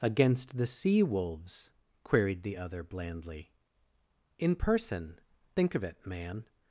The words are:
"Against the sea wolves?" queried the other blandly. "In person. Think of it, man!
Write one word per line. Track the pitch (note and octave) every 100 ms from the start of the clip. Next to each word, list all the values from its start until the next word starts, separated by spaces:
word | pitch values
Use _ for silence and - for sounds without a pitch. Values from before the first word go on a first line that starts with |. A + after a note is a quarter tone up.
"Against | A#2 A2 C3 B2+ - B2
the |
sea | A#2+ - F#3+ G#3
wolves?" | F#3 G2 F2 D#2+ F2 - - _ _ _
queried | - B2 G2 F2+
the | G2+ F#2
other | F2+ F2
blandly. | D#2+ F#2 F2 E2+ E2 D#2 D#2 _ _ _ _ _ _ _ _ _
"In | E3+
person. | F3 - A3 - F2+ D#2+ E2 _ _ _
Think | - F3+
of | B2
it, | F2+ - -
man! | F2+ F2 G#2 A2+ _ _